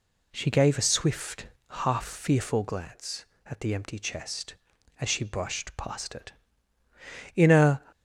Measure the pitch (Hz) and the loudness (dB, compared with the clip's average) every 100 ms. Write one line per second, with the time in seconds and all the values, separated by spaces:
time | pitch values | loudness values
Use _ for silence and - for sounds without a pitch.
0 | _ _ _ - 143 139 143 139 - - | _ _ _ -4 0 4 4 4 0 2
1 | 156 - - - - _ _ - 131 123 | 0 -2 -10 -12 -16 _ _ -4 -2 -2
2 | - - - 135 - 117 104 98 85 - | -6 -8 0 0 0 -2 -2 -8 -10 -14
3 | - - - _ - - 110 101 98 107 | -14 -14 -16 _ -16 -6 -4 -4 -6 -10
4 | - - - - - - _ _ _ _ | -8 -10 -10 -12 -12 -18 _ _ _ _
5 | 131 - 107 98 87 - - - - - | -4 -4 -4 -4 -6 -6 -10 -12 -10 -10
6 | - - - _ _ _ _ _ _ _ | -10 -12 -16 _ _ _ _ _ _ _
7 | - - - - 165 160 147 139 - _ | -20 -18 -8 6 8 10 8 4 -4 _